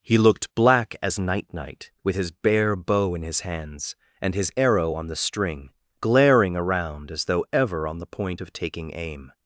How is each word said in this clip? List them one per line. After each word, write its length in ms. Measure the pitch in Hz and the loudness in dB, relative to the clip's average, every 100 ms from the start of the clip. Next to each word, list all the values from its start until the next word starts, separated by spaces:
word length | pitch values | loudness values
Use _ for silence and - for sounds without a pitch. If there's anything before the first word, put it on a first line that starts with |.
He 160 | - 113 | 4 6
looked 360 | 110 101 - | 6 4 -4
black 400 | - 117 127 107 - | 2 4 4 0 -6
as 180 | 98 98 | -6 -2
night 340 | 92 95 - | -2 -2 -4
night 380 | 85 69 - - _ | -10 -10 -14 -20 _
with 120 | 98 | -4
his 160 | 95 87 | -2 -4
bare 440 | _ 110 107 107 | _ 2 2 2
bow 380 | 98 87 101 98 | -2 0 0 2
in 80 | 87 | -2
his 200 | 82 80 | -4 -6
hands 540 | 92 82 76 73 - - _ _ | -6 -8 -8 -12 -12 -14 _ _
and 140 | 95 | -4
his 180 | 92 95 | -2 -4
arrow 380 | - 131 104 82 | 0 2 2 0
on 140 | 78 82 | -2 -6
the 80 | |
string, 560 | 80 - 104 92 73 69 _ _ _ | -6 -6 -2 -4 -4 -14 _ _ _
glaring 560 | 113 123 143 127 95 | 2 6 6 6 4
around 560 | 87 87 92 82 73 73 | 0 0 -2 -2 -8 -10
as 140 | 80 | -8
though 200 | - 87 - | -2 -2 0
ever 340 | 143 123 85 | 0 0 -2
on 140 | 78 82 | -4 -6
the 140 | 85 | -10
point 280 | - 98 87 | -6 -6 -6
of 140 | 90 | -10
taking 400 | - 82 - 80 | -6 -6 -6 -10
aim. 380 | - 82 71 67 _ | -8 -10 -10 -16 _